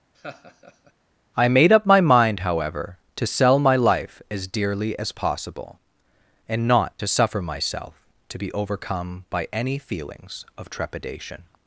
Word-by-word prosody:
I 120 +1 +4
made 135 +10 +7
up 215 -1 +7
my 195 0 +8
mind, 120 - +5
however, 85 -1 -4 0.2
to 120 - -2
sell 130 +4 +4
my 135 -2 +4
life 125 -3 0
as 95 -3 -6
dearly 105 +1 -3
as - - -5
possible, - - -7 0.7
and 115 +1 -3
not 120 -2 +2
to 100 - -6
suffer 110 -1 +1
myself 75 -5 -5 0.3
to - - -10
be - - -7
overcome 95 -3 -6
by 90 -2 -4
any 130 +5 -3
feelings 80 - -11
of - - -13
trepidation. - - -9
110 Hz, 140 wpm, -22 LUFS, 95-125 Hz, 0.7 s, my